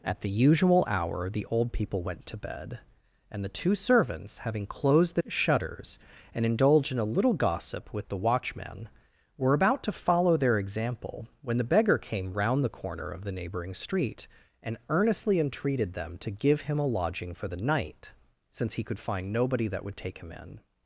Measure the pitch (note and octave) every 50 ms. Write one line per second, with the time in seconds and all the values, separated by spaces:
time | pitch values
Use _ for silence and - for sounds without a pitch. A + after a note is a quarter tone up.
0 | - G2+ - - - G2+ G2 G#2+ B2 C#3+ D#3+ D3+ F#3 F#3 F3+ F3+ - - G#2 F#2
1 | E2+ F2 F2+ F2 F2+ F#2+ G#2+ G#2+ - - A#2 A#2 A#2 A#2+ - - G#2+ - - F#2
2 | E2+ F#2 F2 - - - - G#2 - - - - F2 G#2+ A#2+ - - - - _
3 | _ _ _ _ _ _ - G2+ G2 G2+ - - - F3 G#3 - - - B3+ A#3
4 | D#3+ A2+ F2 E2 F#2 - - - - A#2+ G#2+ G#2+ G2+ - - - - C#3 C#3+ D#3+
5 | F3+ E3+ - F3 - - - - - - D3 - F2+ D#2+ D#2+ - - - - -
6 | - - - - - - - - A2+ A2+ A#2 A2 C3 C#3 D3+ D#3 C#3 - C3 B2
7 | G#2+ G#2+ A#2 E3+ A3+ C4 G#3+ - - F#2+ E2 E2+ - - - G2 - - - G#2
8 | - - G#2 F#2 F#2+ A2+ A#2+ B2+ - - - G2 F#2+ - E2+ F#2 A2+ - - -
9 | _ _ _ _ _ _ _ - C3 C3 C#3 D3 F#3+ G#3 A#3+ B3+ - A3 - -
10 | - - F3 F3 F3+ F3+ E3 C#3+ C3+ B2+ A2+ G#2 G2 G2 G2+ G#2+ A2+ A#2+ B2 -
11 | - - - - A2 - _ _ - B2+ A#2 A#2+ A#2 A#2+ D#3+ G3+ A3+ G#3+ D#3 A#2
12 | - - A2+ G2 F#2 F#2+ F2 G2+ G2+ A2+ B2+ C#3+ C#3 A2+ - - - F#2 E2 E2
13 | E2 E2 E2+ F#2 G2 G2+ F#2+ F2+ F2 F2+ F#2 F2+ E2+ F#2 F#2+ - - - F#3+ F#3+
14 | D3 G#2+ - - - - - - _ _ _ _ - A#2+ A2+ - _ - D#3+ F3
15 | G#3 A3+ G#3 - - A3 G3 E3+ D3+ C#3 - - - C#3+ C#3 B2+ A2 F2+ F2 F2
16 | E2 D#2+ E2+ F2 - A2+ G#2 G2+ - C#3 D3+ D3 - - D3 D3 D3 C#3 A#2 F#2+
17 | F2 E2 E2 - F2+ F2 E2+ - - F#2 F2 F2 G#2 C3+ D#3 C#3 F2 D2 - _
18 | - - - _ _ _ _ _ _ _ - - B2 A2 - - A2 - A2+ -
19 | - - G#2 F#2 F#2 G2 G#2 A#2 B2 C3 C3+ A#2 A2+ G#2 G2 F#2 F#2 G2 G2+ -
20 | - F#2+ - - - D2 - - D#2+ E2+ G2+ A2 _ _ _ _ _